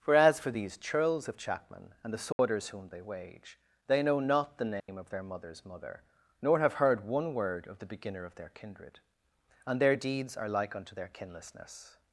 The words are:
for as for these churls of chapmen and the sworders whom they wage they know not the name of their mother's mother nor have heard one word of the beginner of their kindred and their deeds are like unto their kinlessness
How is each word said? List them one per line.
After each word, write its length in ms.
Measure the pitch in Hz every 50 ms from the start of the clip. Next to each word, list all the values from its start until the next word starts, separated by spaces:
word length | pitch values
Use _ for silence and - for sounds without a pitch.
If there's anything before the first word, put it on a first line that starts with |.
for 140 | _ - 147
as 240 | 151 156 160 147 -
for 100 | - 135
these 280 | 117 110 101 95 -
churls 520 | - - - - 151 156 160 165 156 - -
of 80 | 110
chapmen 560 | - - - 92 85 - _ 95 90 92 87 - _ -
and 80 | 117
the 60 | 110
sworders 520 | 110 - - - - 127 110 110 104 - -
whom 200 | - 98 95 90
they 140 | - 87
wage 580 | 90 104 101 92 87 90 87 - _ - - _ _ _ _ _ _ -
they 120 | 135 143
know 200 | 143 147 147 143
not 360 | 135 135 139 147 143 - -
the 80 | - 123
name 320 | 110 107 98 _ - 95
of 140 | 92 92 -
their 140 | 101 95 95
mother's 400 | 95 92 85 87 85 80 - _
mother 380 | 95 90 85 76 58 50 - _ _ _ _ _ _ _ _
nor 160 | - 143 165 156
have 160 | 156 139 -
heard 300 | - 143 135 123 107 98
one 280 | 104 123 143 160 165
word 340 | 139 120 101 92 90 87 -
of 120 | - 98 -
the 80 | 107
beginner 400 | 92 107 95 - 107 98 92 90
of 80 | 87 _
their 160 | - 85 78
kindred 500 | _ - - 107 95 - 85 73 - - _ _ _ _ _ _ _ _ _ _ _ _ _
and 140 | 131 127 127
their 160 | 143 139 139
deeds 420 | 131 - 135 135 135 131 123 -
are 120 | - 110 104
like 260 | 104 101 104 101 -
unto 220 | 104 95 - 95
their 120 | 95 90 87
kinlessness 880 | - - 101 92 87 82 - - _ - - - - - - - - _ _ _